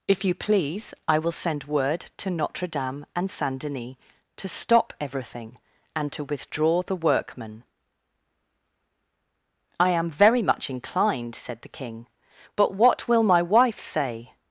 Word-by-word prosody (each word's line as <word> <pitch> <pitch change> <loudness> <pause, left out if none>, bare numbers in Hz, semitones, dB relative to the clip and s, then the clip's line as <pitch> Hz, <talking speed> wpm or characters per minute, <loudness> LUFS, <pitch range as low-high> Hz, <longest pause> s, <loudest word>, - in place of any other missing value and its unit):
If 195 0 +2
you 180 -2 +2
please, 200 -1 0
I 155 -1 +4
will 165 +2 -1
send 160 -4 -3
word 150 +2 -1
to 195 - -4
Notre 180 +1 -3
Dame 140 -3 -5
and 180 +2 -1
Saint 130 -7 -2
Denis 135 -4 -7 0.4
to 195 - -5
stop 235 +5 +2
everything 125 -4 -8 0.4
and 150 -2 -2
to 150 - -3
withdraw 155 +4 0
the 190 +1 -4
workmen." 115 -9 -2 2.2
"I 180 +1 +5
am 170 -1 0
very 210 +10 +6
much 185 - 0
inclined," 125 - -1
said 120 -1 -9
the - - -17
king;" 120 -3 -10 0.5
but 205 -1 +3
what 235 +6 +4
will 235 -1 +5
my 180 -5 +5
wife 225 +6 +4
say? 120 -6 -3
155 Hz, 145 wpm, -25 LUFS, 130-190 Hz, 2.2 s, very